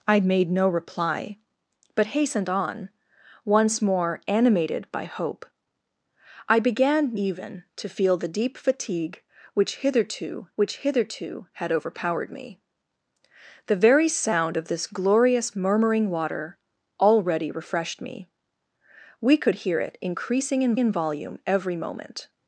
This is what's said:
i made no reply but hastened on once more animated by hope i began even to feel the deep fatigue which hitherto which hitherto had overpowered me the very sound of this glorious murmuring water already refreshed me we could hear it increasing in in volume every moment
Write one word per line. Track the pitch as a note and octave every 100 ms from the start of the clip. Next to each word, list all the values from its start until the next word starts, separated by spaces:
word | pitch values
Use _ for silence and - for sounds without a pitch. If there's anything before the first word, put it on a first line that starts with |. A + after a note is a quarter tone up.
| -
i | G#3
made | F#3 F#3 E3+
no | F3+ F#3+
reply | E3+ E3 - E3 D3+ - G3+ _ _ _ _ _
but | - G#3+
hastened | D4 D4 A3 F#3
on | F#3+ E3 F#2+ G3 _ _ _ - -
once | - G#3 A3 A3
more | G#3 F#3 E3+ - -
animated | G#3 B3 G3 D#3+ - -
by | -
hope | E3 - E3 - - _ _ _ _ _ _ _ - - -
i | A3+
began | A#3+ A3 C4 D4+ C#4+ A3
even | G3 F3 - F3+ _ -
to | F#3+
feel | - F#3+ F3+
the | F3
deep | F#3 B3 -
fatigue | - - - E3+ E3 - _ - -
which | - G3+ -
hitherto | C4+ C4 G#3+ - D#3+ - F3+
which | - G#3 -
hitherto | C#4 C#4 A3 - E3+ - F#3
had | - E3+
overpowered | D#3+ - - F3 E3 -
me | - - F#3 _ _ _ _ _ _ _ - - - -
the |
very | G3 A3 C#4 D#4+
sound | - - F3 E3 D#3+
of | D#3+
this | E3 -
glorious | G3 F#3 G#3+ B3 B3 A3+
murmuring | G3+ F#3 G#3 A3+ A3 G#3+
water | E3 D#3 D#3+ D#3 - _ _ _ -
already | G3+ A3+ F3 D#3+ D#3
refreshed | D#3+ - F3 E3 -
me | - - F3 _ _ _ _ _ _ - - _
we | A3+ D4+
could | A#3+
hear | F#3+ F#3+ E3
it | F#2+ -
increasing | F3+ F3 - B3 C4+ C4
in | B3+ A3+
in | A#3
volume | F#3+ D#3+ D3 F#2+ - -
every | F#3+ F#3 F3
moment | - - - - - _